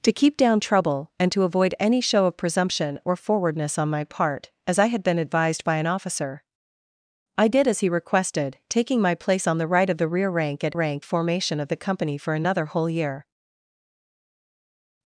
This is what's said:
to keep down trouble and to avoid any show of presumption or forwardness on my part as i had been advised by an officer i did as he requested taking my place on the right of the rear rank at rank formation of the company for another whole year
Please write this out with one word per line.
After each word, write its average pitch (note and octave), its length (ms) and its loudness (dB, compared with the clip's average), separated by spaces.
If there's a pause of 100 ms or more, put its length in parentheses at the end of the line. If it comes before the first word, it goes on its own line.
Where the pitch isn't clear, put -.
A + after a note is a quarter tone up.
to A3+ 80 4
keep C#4+ 240 2
down A#3 240 4
trouble E3 600 0
and F3+ 120 2
to G3 120 2
avoid F#3 360 2
any A#3 220 2
show G3+ 240 2
of F3 120 0
presumption E3+ 680 -2
or F3+ 100 0
forwardness E3 640 -2
on D3+ 140 0
my D3+ 120 -2
part D3 460 -4 (160)
as - 140 0
i G#3 80 4
had A#3 160 -2
been E3+ 160 0
advised D#3+ 460 -2
by D#3+ 100 0
an D#3 120 -2
officer D#3+ 580 -6 (920)
i A3 120 4
did C4+ 180 4
as A3 140 0
he F#3+ 80 0
requested E3+ 720 -2 (100)
taking A#3 320 0
my F3+ 140 2
place F#3+ 300 -2
on D#3+ 120 0
the E3 100 -2
right F3+ 220 2
of E3+ 80 -2
the E3 100 0
rear F3+ 220 0
rank D#3 340 -2
at D#3 120 -4
rank D3+ 340 -4
formation E3+ 580 -2
of D#3 80 -4
the E3 80 -2
company D#3+ 420 -4
for D#3 160 -4
another E3 320 -2
whole E3 240 -2
year D3 360 -4 (1900)